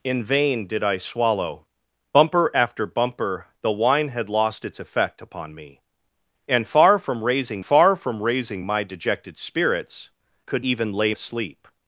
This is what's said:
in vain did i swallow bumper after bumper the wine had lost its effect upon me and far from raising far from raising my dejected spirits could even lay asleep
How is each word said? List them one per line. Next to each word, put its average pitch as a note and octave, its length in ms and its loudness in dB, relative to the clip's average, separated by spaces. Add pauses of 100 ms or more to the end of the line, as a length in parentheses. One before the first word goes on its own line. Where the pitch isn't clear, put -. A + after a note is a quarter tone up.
in B2+ 200 -2
vain C3 420 0
did G#2 180 -4
i G2+ 140 0
swallow F#2+ 680 -2 (440)
bumper D#3+ 440 4
after A#2+ 300 2
bumper G#2 640 -4 (140)
the A2+ 100 0
wine C3 380 2
had A#2+ 200 -6
lost A2 360 0
its - 140 -10
effect F#2+ 420 -2
upon D#2+ 340 -14
me D2+ 260 -18 (680)
and A#2+ 200 0
far F3+ 300 6
from B2 260 -4
raising A#2+ 420 -2
far E3+ 320 4
from A2+ 280 -6
raising A2+ 440 -4
my G#2 180 -2
dejected F#2 540 -6
spirits - 760 -4 (340)
could B2+ 180 -4
even A#2 300 -2
lay G#2+ 220 0
asleep G#2+ 580 -8 (180)